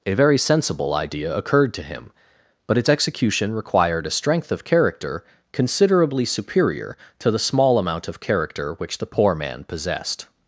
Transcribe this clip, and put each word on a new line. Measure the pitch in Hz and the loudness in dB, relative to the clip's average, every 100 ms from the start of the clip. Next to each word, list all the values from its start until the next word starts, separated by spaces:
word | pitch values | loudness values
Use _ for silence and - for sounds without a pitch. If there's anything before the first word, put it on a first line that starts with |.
A | - | 0
very | 101 143 139 | 4 4 4
sensible | - 156 - 73 71 | 4 2 2 -4 -2
idea | 73 76 73 73 | -2 -4 -6 -4
occurred | - - 143 135 | -4 2 2 2
to | 101 | -2
him, | 76 - - _ _ _ _ _ | -10 -12 -14 _ _ _ _ _
but | - 117 | -2 0
its | - | 2
execution | - - - 113 - 104 | 0 0 0 -2 0 -4
required | 110 - 95 85 82 78 | -4 0 2 2 0 -4
a | |
strength | - - 165 - | -4 0 -2 -2
of | 92 | -8
character | - 170 117 - 73 82 _ _ _ | 2 2 2 0 -8 -8 _ _ _
considerably | - 127 - 196 185 160 135 | -2 -2 2 4 4 2 0
superior | 120 - 101 190 131 69 52 - - _ | -2 -4 -2 2 2 -2 -10 -14 -20 _
to | 120 | 0
the | 107 | 0
small | - 135 135 120 | 0 2 4 4
amount | 90 82 - | 2 -4 -6
of | 82 | -10
character | - 98 78 - 73 | -2 -2 -2 -6 -8
which | 82 85 - | -6 -8 -8
the | 110 | -4
poor | - 104 | 2 2
man | 80 73 64 | 2 -4 -8
possessed. | - 85 85 76 - - - _ | -10 -8 -4 -4 -6 -10 -14 _